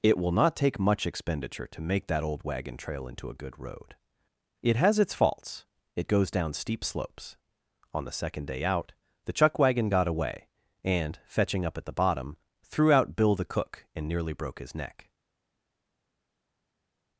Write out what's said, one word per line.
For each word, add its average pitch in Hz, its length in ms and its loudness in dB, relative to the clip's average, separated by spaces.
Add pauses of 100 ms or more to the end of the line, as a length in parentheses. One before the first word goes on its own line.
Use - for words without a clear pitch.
It 107 140 6
will 87 140 2
not 123 240 2
take 139 240 0
much 101 260 2
expenditure 73 600 -4
to - 140 -12
make 92 260 -2
that 78 160 0
old 76 200 -4
wagon 64 320 -6
trail 67 320 -8
into 62 220 -10
a 60 60 -8
good - 240 -12
road. - 360 -12 (680)
It 117 120 4
has 190 220 4
its 202 160 4
faults. - 520 0 (300)
It 87 120 -2
goes 101 240 4
down 82 220 0
steep - 300 -6
slopes - 540 -8 (560)
on 76 120 -2
the - 60 -8
second 76 360 -6
day 67 160 -4
out, 90 300 -2 (320)
the 147 80 -6
chuck - 260 4
wagon 123 300 4
got 92 200 2
away, 80 400 -4 (360)
and, 87 420 -2
fetching 98 400 0
up 80 140 -2
at - 80 -8
the 71 60 -8
bottom, 76 440 0 (260)
threw 156 300 4
out 131 220 4
Bill 107 220 4
the 90 80 -2
cook - 400 -4 (100)
and 76 140 -4
nearly 82 240 -2
broke 71 260 -8
his 64 160 -12
neck. - 360 -10 (2000)